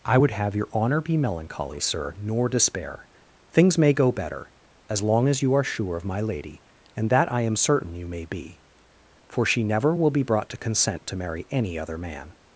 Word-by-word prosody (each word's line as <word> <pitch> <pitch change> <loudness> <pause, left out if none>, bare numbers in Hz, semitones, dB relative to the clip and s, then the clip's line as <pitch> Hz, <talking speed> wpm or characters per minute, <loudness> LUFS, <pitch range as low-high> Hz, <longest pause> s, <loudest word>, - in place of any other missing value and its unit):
I 130 - +4
would 135 0 +6
have 105 -1 -3
your 105 0 -2
honour 120 +8 +1
be 160 +1 -1
melancholy, 85 - -4
sir, - - -2
nor 115 +4 -1
despair; 125 -3 +1 0.4
things 175 +1 +6
may 150 -3 +6
go 130 -3 +3
better, - - -8 0.4
as 105 -2 -1
long 115 +5 +3
as 140 -1 +1
you 130 -1 +3
are 140 - +4
sure 95 -9 -4
of 85 - -10
my 100 +1 -4
lady, 110 -9 -7 0.3
and 110 +1 -2
that 130 - +4
I 120 0 0
am 110 -1 -1
certain 105 - +2
you 90 0 -10
may 85 -1 -9
be; - - -11 0.7
for - - -1
she 120 - +3
never 110 +10 +2
will 165 -3 +3
be 145 -1 +1
brought 110 -4 -1
to - - -9
consent 110 -2 0
to 95 - -5
marry 90 -2 -7
any 110 -11 -2
other 80 0 -7
man. 80 -5 -11
110 Hz, 210 wpm, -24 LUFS, 95-135 Hz, 0.7 s, would